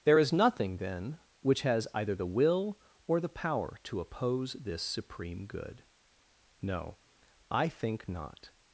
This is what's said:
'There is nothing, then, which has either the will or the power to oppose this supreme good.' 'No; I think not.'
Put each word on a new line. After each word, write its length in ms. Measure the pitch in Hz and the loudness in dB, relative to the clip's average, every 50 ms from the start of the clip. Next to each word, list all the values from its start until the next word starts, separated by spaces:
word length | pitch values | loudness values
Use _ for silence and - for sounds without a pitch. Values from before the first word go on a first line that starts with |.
| _ | _
'There 160 | 151 151 156 | 8 8 8
is 140 | 156 127 | 6 6
nothing, 460 | 170 170 214 247 - - 107 95 92 87 | 4 6 6 4 4 2 -4 -2 -2 -4
then, 400 | 98 95 95 87 92 123 156 - _ _ _ _ | -4 -4 -4 -4 -6 -8 -8 -10 _ _ _ _
which 200 | - 135 135 - | 4 4 4 4
has 260 | - 135 117 113 110 - - | 4 2 2 2 0 -2 -4
either 220 | 110 107 104 98 | -2 0 0 0
the 100 | 90 92 | -2 -2
will 540 | 90 90 117 143 160 175 185 196 214 202 _ _ _ _ _ _ | -2 2 4 4 4 4 2 0 -4 -8 _ _ _ _ _ _
or 140 | - 165 170 | 0 0 0
the 80 | 170 165 | 0 -4
power 500 | - - - 170 151 117 87 - - - _ | -8 -6 -4 -2 -2 -2 -2 -4 -8 -12 _
to 160 | - - 95 | -6 -6 -6
oppose 540 | 85 - - - 131 123 127 131 131 127 - | -6 -6 -6 -4 -2 0 0 -2 -2 -6 -8
this 280 | - 135 104 85 80 | -10 -8 -6 -6 -6
supreme 640 | - - - 117 107 _ - - 90 87 85 92 98 | -6 -6 -6 -8 -8 _ -12 -10 -10 -8 -8 -10 -10
good.' 380 | 101 - - - - - 117 _ _ _ _ _ _ _ _ _ _ _ _ _ _ _ _ | -10 -10 -10 -10 -10 -12 -16 _ _ _ _ _ _ _ _ _ _ _ _ _ _ _ _
'No; 340 | - 98 95 87 80 80 - _ _ _ _ _ _ _ _ _ _ _ | -6 -4 -4 -4 -6 -8 -12 _ _ _ _ _ _ _ _ _ _ _
I 160 | 110 120 156 165 | -2 0 0 -2
think 400 | - - - 113 110 110 - - | -2 -4 -4 -4 -4 -6 -6 -8
not.' 440 | 90 87 76 - - - - - _ _ _ _ | -8 -8 -8 -12 -14 -18 -20 -20 _ _ _ _